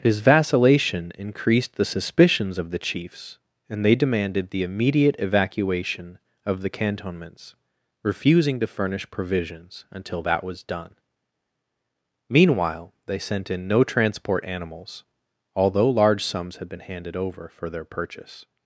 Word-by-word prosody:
His 110 -5 +2
vacillation 135 - +5
increased 110 +5 -1
the 100 - +1
suspicions 100 - +3
of 85 -2 -6
the 85 - -4
chiefs, 90 0 -8 0.3
and 105 0 -5
they 105 - +7
demanded 100 -8 0
the 95 -2 -3
immediate 135 +10 +2
evacuation 95 -3 -2 0.3
of 95 -2 -4
the 95 - -3
cantonments, 95 -6 -7 0.5
refusing 135 - +3
to 110 - 0
furnish 95 -2 -5
provisions 90 -2 -6
until 95 -3 -9
that 85 +2 0
was 90 0 -10
done. 85 -1 -10 1.3
Meanwhile 85 - +3
they 95 - -5
sent 100 -2 -6
in 90 0 -5
no 110 +5 +5
transport 110 -5 -1
animals, 85 -3 -10 0.5
although 100 +6 +3
large 105 -3 +3
sums 90 -1 -5
had 95 - -12
been 90 0 -13
handed 85 -1 -11
over 90 -2 -6
for 85 - -10
their 85 -1 -9
purchase. - - -11
95 Hz, 135 wpm, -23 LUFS, 90-110 Hz, 1.3 s, they